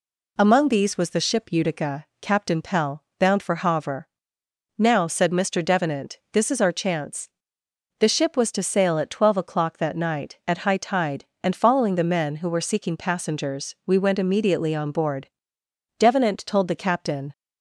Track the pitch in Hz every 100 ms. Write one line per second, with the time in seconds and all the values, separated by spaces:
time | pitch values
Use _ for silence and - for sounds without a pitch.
0 | _ _ _ - 208 247 294 214 202 -
1 | 170 170 - 226 _ 165 160 - 151 143
2 | - _ - 202 - 165 - 185 147 147
3 | _ _ 185 202 - 165 175 160 147 135
4 | - _ _ _ _ _ _ - 220 226
5 | 165 - 175 175 185 180 165 180 165 143
6 | - - _ 208 220 269 190 170 202 165
7 | 143 - - _ _ _ _ _ _ _
8 | 214 - 320 - 233 - 180 208 185 160
9 | 147 - 214 190 170 185 165 _ 160 165
10 | 170 151 143 - - 170 208 196 - 190
11 | 156 139 - _ 185 185 226 269 220 180
12 | 170 175 147 151 175 170 - 214 - 165
13 | - 175 - 156 143 139 - - - 190
14 | 196 196 185 196 214 165 156 156 147 156
15 | 156 135 - _ _ _ _ _ _ _
16 | 220 262 233 190 - 202 180 165 196 175
17 | - 143 143 - _ _